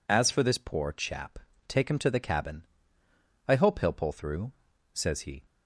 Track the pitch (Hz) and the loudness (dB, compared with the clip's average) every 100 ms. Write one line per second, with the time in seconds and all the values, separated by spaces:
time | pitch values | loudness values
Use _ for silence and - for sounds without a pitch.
0 | - 104 123 - 123 123 - 82 73 - | 4 4 4 2 2 0 -4 -4 -4 -4
1 | - - 71 - - _ - 135 131 147 | -6 -6 -10 -14 -20 _ -2 -2 0 0
2 | 143 123 - 78 71 76 - _ _ _ | 0 0 0 -2 -2 -12 -16 _ _ _
3 | _ _ _ _ - 135 202 196 87 - | _ _ _ _ 0 4 4 4 -2 0
4 | 78 - 76 76 120 _ _ _ _ - | -4 -4 -4 -4 -6 _ _ _ _ -4
5 | 90 73 - 67 _ _ | -2 -2 -6 -14 _ _